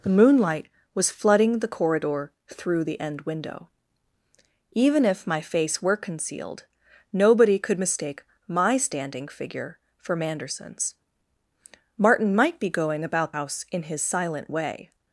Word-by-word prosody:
The 200 - -2
moonlight 205 - +6 0.3
was 190 -3 +2
flooding 220 +2 +4
the 230 - -2
corridor 155 -6 -2 0.2
through 170 -2 -3
the 155 -2 -6
end 150 -1 -7
window. 160 -1 -9 1.0
Even 275 +4 +4
if 195 -2 0
my 160 -1 -1
face 155 -1 -1
were 195 +3 +2
concealed, 170 -6 -8 0.5
nobody 205 0 +6
could 200 -1 -2
mistake 165 -6 -2 0.2
my 180 +9 +2
standing 140 - -3
figure - - -10 0.2
for 180 - -4
Manderson's. 160 -2 -5 1.0
Martin 215 -2 +4
might 320 +9 +3
be 200 - -2
going 155 -2 -2
about 165 -1 -2
house 145 -2 -5
in 180 -2 -4
his 155 -2 -6
silent 170 -5 -2
way. 155 -1 -5
175 Hz, 135 wpm, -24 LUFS, 155-210 Hz, 1.0 s, moonlight